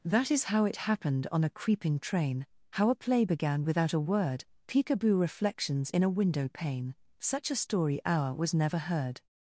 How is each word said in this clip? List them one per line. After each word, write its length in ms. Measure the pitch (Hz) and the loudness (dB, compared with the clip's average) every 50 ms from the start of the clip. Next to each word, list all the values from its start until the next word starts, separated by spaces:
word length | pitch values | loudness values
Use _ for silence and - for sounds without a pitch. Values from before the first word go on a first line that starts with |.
| _ | _
That 280 | 170 190 233 269 - | 2 2 2 2 2
is 140 | 302 277 - | 0 0 0
how 200 | - 208 214 214 | 0 2 2 2
it 120 | 202 - | 2 0
happened 500 | - - 208 214 - - 151 135 131 131 - | -4 -2 -2 -2 0 0 0 0 0 -2 0
on 120 | - 165 160 | 0 0 0
a 60 | 151 | 0
creeping 500 | _ - - - 214 - - 160 147 143 | _ -2 0 0 0 2 2 -2 -2 -2
train, 480 | - - - 180 156 135 127 127 135 _ - - - - | -2 -2 -2 0 0 0 -2 -4 -6 _ -16 -20 -20 -8
How 180 | - - 202 226 | -2 0 2 2
a 60 | 254 | 2
play 280 | _ - 247 254 240 226 | _ 0 0 2 2 2
began 420 | 180 175 147 165 147 143 147 147 | 2 0 0 0 0 0 0 0
without 280 | 156 160 170 165 156 - | 0 2 2 2 2 0
a 60 | 156 | -2
word, 460 | 151 160 202 214 190 143 131 131 - - - - _ | 0 0 0 0 0 0 -2 -6 -8 -14 -20 -20 _
Peekaboo 520 | - - 269 269 - 285 185 226 220 202 185 | 0 0 0 2 2 0 2 2 2 4 4
reflections 720 | 180 160 - - 208 202 - - - - 139 139 139 - | 2 0 0 -2 -2 -2 -2 -4 -4 -2 -2 -2 -2 0
in 140 | - 175 185 | 2 2 2
a 60 | 190 | 2
window 380 | 185 196 208 185 147 143 139 | 2 2 2 2 2 0 -2
pane, 480 | 131 _ - 170 151 135 127 123 131 135 _ - _ _ _ | -4 _ -6 -4 -4 -4 -4 -6 -8 -10 _ -20 _ _ _
Such 320 | - - - 294 - - | -6 -4 -4 -4 -4 -4
a 40 | 285 | -4
story 440 | - - - 226 185 160 147 139 - _ | -4 -2 -2 0 2 2 2 0 0 _
hour 280 | - 170 160 143 131 131 | 0 0 2 0 -2 -2
was 220 | 160 165 165 - | -2 -2 0 2
never 220 | 160 156 156 - | 2 2 2 0
heard. 440 | 165 147 165 180 156 135 123 127 - _ _ _ _ | -2 -2 -2 -2 -2 -2 -2 -6 -8 _ _ _ _